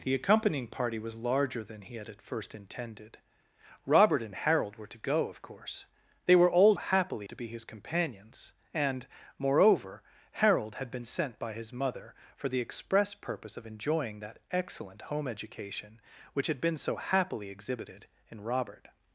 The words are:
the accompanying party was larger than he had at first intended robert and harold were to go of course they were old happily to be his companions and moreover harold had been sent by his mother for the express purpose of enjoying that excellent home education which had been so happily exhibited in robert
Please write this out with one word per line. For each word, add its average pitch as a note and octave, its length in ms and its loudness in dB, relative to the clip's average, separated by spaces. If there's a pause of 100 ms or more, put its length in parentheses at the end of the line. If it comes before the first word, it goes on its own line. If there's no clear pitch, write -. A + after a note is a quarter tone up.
the C3 120 0
accompanying E3 500 4
party A2+ 320 -4
was A2 180 -6
larger A#2+ 480 0
than G#2 180 -12
he G2 140 -12
had G#2+ 140 -8
at G#2 140 -16
first - 320 -6
intended G#2+ 640 -12 (680)
robert D#3 380 6
and G#2+ 100 -8
harold C3+ 440 0
were G#2+ 100 -10
to - 100 -14
go C3+ 320 0
of - 140 -14
course - 420 -12 (400)
they F3+ 100 8
were F3 140 8
old F#3 300 6
happily D#3 520 0
to - 80 -12
be A#2+ 100 -6
his A2+ 180 -8
companions A2+ 880 -6 (220)
and C3+ 320 0 (320)
moreover C3+ 640 4 (300)
harold C#3 420 2
had B2+ 160 -6
been A#2+ 140 -6
sent C3 340 -4
by A2+ 140 -4
his A2 200 -8
mother A#2+ 440 -4 (200)
for - 120 -4
the B2+ 120 0
express G3 540 0
purpose - 420 -8
of A2+ 120 -12
enjoying A2 500 -2
that G#2 220 -12 (100)
excellent A#2 520 -4
home D3 260 -4
education A2 720 -10 (340)
which C#3 140 0
had C#3 120 -2
been E3 160 0
so B2+ 200 -2
happily C#3 520 0
exhibited G2 600 -8 (200)
in A2 120 -12
robert A#2+ 480 -4 (260)